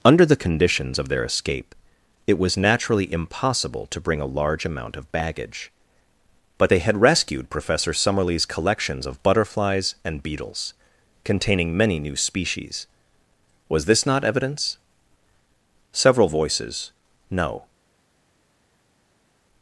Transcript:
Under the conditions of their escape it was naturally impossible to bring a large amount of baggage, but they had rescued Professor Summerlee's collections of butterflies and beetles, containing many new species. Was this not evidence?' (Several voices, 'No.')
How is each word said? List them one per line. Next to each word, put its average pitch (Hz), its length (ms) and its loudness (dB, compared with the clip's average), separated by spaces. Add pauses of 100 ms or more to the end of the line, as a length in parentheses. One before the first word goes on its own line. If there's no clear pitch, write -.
Under 170 220 8
the 151 100 4
conditions 76 600 0
of 69 120 -4
their 65 140 0
escape - 520 -6 (500)
it 98 140 2
was 90 180 0
naturally 101 540 0
impossible 82 800 -4
to - 80 -8
bring 78 200 -2
a 71 60 -4
large 73 400 -2
amount 65 300 -8
of 69 160 -14
baggage, 80 600 -6 (880)
but 95 140 4
they 95 100 6
had 101 220 0
rescued 107 480 2
Professor 78 420 -4
Summerlee's 90 540 0
collections 80 600 -4
of 67 180 -10
butterflies 98 720 0 (100)
and 78 180 -6
beetles, 69 500 -10 (520)
containing 92 500 0
many 98 240 2
new 73 160 -8
species. - 720 -6 (800)
Was 78 200 0
this 110 180 4
not 139 180 0
evidence?' 127 540 -2 (1120)
(Several 123 380 4
voices, 73 640 -4 (360)
'No.') 87 380 -4 (1900)